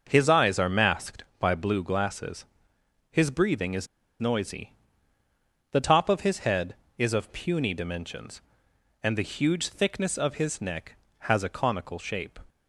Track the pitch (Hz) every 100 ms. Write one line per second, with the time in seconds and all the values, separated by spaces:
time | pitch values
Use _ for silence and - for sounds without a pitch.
0 | - 139 139 160 110 95 90 95 104 85
1 | - - - _ 92 87 101 104 90 95
2 | 101 - - - - _ _ _ _ _
3 | _ - 151 135 202 127 90 95 - _
4 | _ _ 117 113 98 - - _ _ _
5 | _ _ _ _ _ _ _ 139 131 160
6 | 170 196 196 185 - 95 90 - _ -
7 | 117 110 - - - 170 117 87 87 87
8 | 85 - 53 - _ _ _ _ _ _
9 | 110 107 98 - 147 175 - - 196 -
10 | 190 - 147 - 156 - 95 80 - -
11 | _ _ - 110 95 - 127 98 - 85
12 | - 101 82 - - _